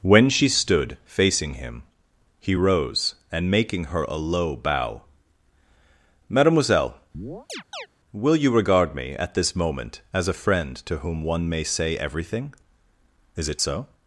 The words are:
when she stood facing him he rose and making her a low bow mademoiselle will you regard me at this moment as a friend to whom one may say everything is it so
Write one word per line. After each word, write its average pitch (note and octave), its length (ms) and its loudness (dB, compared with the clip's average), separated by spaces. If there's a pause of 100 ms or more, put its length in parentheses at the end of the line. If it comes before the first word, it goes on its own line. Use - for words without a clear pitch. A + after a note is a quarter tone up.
when G#2+ 260 8
she C3+ 200 2
stood - 560 0
facing F2 500 0
him A#1+ 280 -12 (560)
he F#2+ 160 -2
rose F2 640 0 (160)
and F2 180 -2
making G2+ 360 0
her D#2+ 180 -4
a - 100 -6
low D#2+ 400 -2
bow B1 480 -4 (1300)
mademoiselle A#2+ 720 2 (1120)
will C#3 240 2
you C#3+ 140 4
regard F#2 440 4
me C2 160 -8
at - 220 -8
this F2+ 200 0
moment C#2+ 460 -4 (140)
as F#2 160 -2
a - 120 -6
friend E2 440 0
to D#2+ 140 -6
whom E2 240 -6
one E2 260 -2
may D#2+ 140 -2
say E2 340 -4
everything E2 560 -6 (800)
is D2+ 140 -4
it D2+ 120 -6
so D#2+ 260 -4 (180)